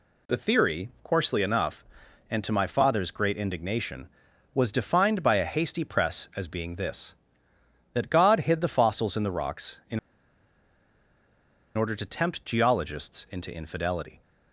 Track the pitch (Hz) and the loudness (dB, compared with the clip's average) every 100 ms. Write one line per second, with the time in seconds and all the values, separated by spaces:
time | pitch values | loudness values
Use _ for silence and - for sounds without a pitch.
0 | _ _ - 123 - 240 117 80 104 - | _ _ -4 -2 2 2 2 0 -6 -14
1 | - 165 156 110 98 110 78 - - - | -2 0 2 0 2 0 -2 -6 -20 -20
2 | - _ _ 113 107 104 95 - 135 110 | -20 _ _ -4 0 0 0 2 2 2
3 | 87 - 101 101 101 87 87 117 - 65 | -4 -2 -2 0 -2 -4 -4 -4 -4 -10
4 | 65 _ _ _ _ 131 123 127 - 175 | -14 _ _ _ _ 0 0 0 2 2
5 | 202 208 139 104 85 156 165 - 156 - | 2 2 2 2 2 -2 -2 -4 -2 0
6 | 82 - - - 90 87 85 87 87 - | 0 -2 -4 -8 -8 -6 -8 -6 -4 -4
7 | - _ _ _ _ _ _ _ _ 123 | -8 _ _ _ _ _ _ _ _ -6
8 | - 160 190 214 143 165 170 - 113 - | 2 4 6 4 2 0 2 4 4 4
9 | 110 110 104 87 69 - - - _ 113 | 0 0 -2 -2 -4 -4 -6 -8 _ -8
10 | _ _ _ _ _ _ _ _ _ _ | _ _ _ _ _ _ _ _ _ _
11 | _ _ _ _ _ _ _ 110 110 107 | _ _ _ _ _ _ _ -2 0 -2
12 | 104 - 170 - - 113 117 113 76 76 | -6 0 0 0 -2 4 4 4 0 -6
13 | - - - 92 - 82 78 85 87 87 | -6 -8 -8 -8 -8 -8 -8 -2 -2 -2
14 | 80 - _ _ _ | -6 -14 _ _ _